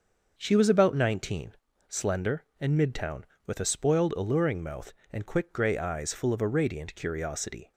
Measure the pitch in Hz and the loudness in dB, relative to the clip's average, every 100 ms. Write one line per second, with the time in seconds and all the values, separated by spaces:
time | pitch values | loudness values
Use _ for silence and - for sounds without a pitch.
0 | _ _ _ _ - 208 214 196 190 143 | _ _ _ _ 2 4 6 6 6 4
1 | 117 104 - 92 57 - _ _ _ - | 2 0 -4 -6 -6 -18 _ _ _ -4
2 | 104 92 92 151 _ _ 139 151 147 - | 0 0 0 -2 _ _ 0 4 2 0
3 | 78 71 - _ - - 92 - 139 160 | -6 -6 -12 _ -8 -4 -2 0 2 2
4 | 170 - 101 147 170 95 80 69 - - | 2 0 0 2 2 -2 -6 -8 -12 -18
5 | _ 110 107 175 175 - 110 90 87 78 | _ -10 -2 -4 -2 0 0 0 -2 -4
6 | 78 - 127 113 107 147 139 76 80 - | -6 -2 -2 0 0 0 0 -4 -10 -6
7 | 85 80 80 73 - - - | -4 -4 -4 -4 -8 -10 -16